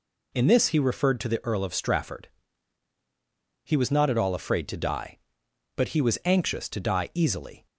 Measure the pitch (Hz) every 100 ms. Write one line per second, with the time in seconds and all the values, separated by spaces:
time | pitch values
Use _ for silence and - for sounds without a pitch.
0 | _ _ _ 127 131 233 - 156 131 -
1 | 135 123 113 110 120 104 95 - - 85
2 | - 64 - _ _ _ _ _ _ _
3 | _ _ _ _ _ _ - 147 123 147
4 | 147 113 98 90 - 98 78 87 82 71
5 | 53 - _ _ _ _ _ - 131 156
6 | 123 - 175 185 - - - - 107 92
7 | 90 175 160 92 65 50 _